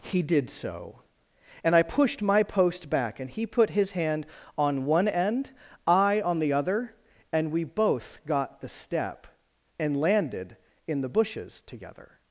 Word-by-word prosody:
He 180 -2 -1
did 145 -5 +1
so, - - -9 0.6
and 165 +1 +4
I 165 - +8
pushed 270 +7 +1
my 205 +1 +5
post 180 -5 +1
back 120 -4 -1
and 130 0 -7
he 225 - -4
put 225 0 +3
his 200 -1 +1
hand 155 -4 -2 0.3
on 145 -3 +1
one 165 +7 +3
end, 210 +8 0 0.3
I 200 +4 +5
on 175 -4 0
the 155 -2 +1
other, 205 +11 -1 0.4
and 160 -1 0
we 165 +1 0
both 185 - -1
got 140 -3 -2
the - - -10
step" - - -6 0.5
and 145 -2 0
landed 155 - 0 0.3
in 150 -4 -2
the 130 - -4
bushes 220 - -2
together. - - -17
170 Hz, 160 wpm, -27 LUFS, 145-205 Hz, 0.6 s, I